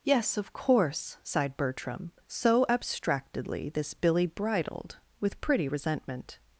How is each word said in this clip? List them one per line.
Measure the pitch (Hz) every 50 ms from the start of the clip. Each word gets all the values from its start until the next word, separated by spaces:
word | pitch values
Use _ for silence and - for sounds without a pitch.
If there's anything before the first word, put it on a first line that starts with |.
| _
"Yes, | 269 277 247 214 - -
of | 220 196 -
course," | _ - - - 175 160 165 139 143 - - - - - _
sighed | - - 165 143 139 135
Bertram, | - 143 131 131 - - 131 120 - - 170 _ _ _
so | _ - - - 233 226 247 254 -
abstractedly | 240 240 - - - - - - 143 131 - _ - 131 127 - 165 170 156 147
this | - 151 147 - -
Billy | _ - 170 165 175 180
bridled | 165 _ - 202 220 226 190 - - - 50 - - - - _ _ _ _
with | 202 202 - -
pretty | - - 285 220 156
resentment. | 135 147 143 - 160 156 151 - - 127 123 - - - - _ _ _